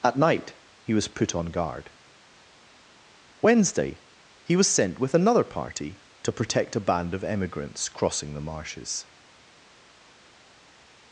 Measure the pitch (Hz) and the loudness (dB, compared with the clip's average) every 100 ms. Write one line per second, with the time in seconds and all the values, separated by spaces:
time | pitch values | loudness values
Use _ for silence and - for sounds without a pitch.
0 | 123 135 160 113 - - - - - 107 | 2 4 2 2 -4 -20 -20 -12 0 0
1 | - - 107 85 85 87 80 65 - - | 0 -2 -2 0 -4 -4 -4 -6 -14 -20
2 | - - _ - - - - - - - | -20 -20 _ -20 -20 -20 -20 -20 -20 -20
3 | - - - - 208 233 180 - 69 71 | -20 -20 -20 2 6 6 4 2 -4 -6
4 | - - - - - 175 196 - 101 - | -20 -20 -20 -18 0 2 4 4 0 0
5 | 131 170 196 233 - - 64 - 73 95 | 2 4 4 4 2 -4 -8 -8 -10 -10
6 | - - - - 113 123 - 117 101 87 | -20 -6 -6 -2 0 0 0 -2 0 0
7 | 87 95 87 104 92 - 71 - - - | 0 -4 -4 -2 -4 -4 -8 -8 -10 -2
8 | 90 - 73 73 76 78 76 - - - | -2 -2 -8 -8 -8 -10 -10 -12 -10 -10
9 | - - - - - - - - - - | -12 -20 -20 -20 -20 -20 -20 -20 -20 -20
10 | - - - - - - - - - - | -20 -20 -20 -20 -20 -20 -20 -20 -20 -20
11 | - | -20